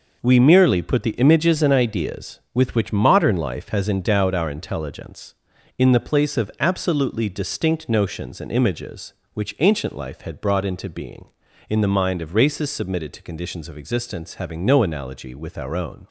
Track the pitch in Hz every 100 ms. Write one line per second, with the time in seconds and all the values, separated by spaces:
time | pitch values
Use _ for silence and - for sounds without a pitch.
0 | _ _ 123 127 131 185 175 92 85 127
1 | 113 107 135 160 170 151 147 135 120 107
2 | 73 - - - _ 123 131 117 104 104
3 | 120 190 160 92 71 64 - 104 98 98
4 | 92 101 95 90 80 71 - 92 78 -
5 | - - - _ _ _ _ - 131 123
6 | - 147 147 - 101 - 147 185 - 147
7 | 139 113 107 92 92 - 160 160 - 113
8 | 98 - 64 - 60 117 113 82 50 82
9 | - _ _ - 104 - 170 214 - -
10 | 65 - - 78 101 98 95 92 95 85
11 | 65 50 - _ _ _ _ 110 101 98
12 | 92 90 80 98 143 - 151 - 92 92
13 | 78 - - 80 87 85 78 76 73 120
14 | - 87 80 - 82 80 95 139 92 73
15 | 65 67 65 64 80 - 67 85 76 50
16 | 92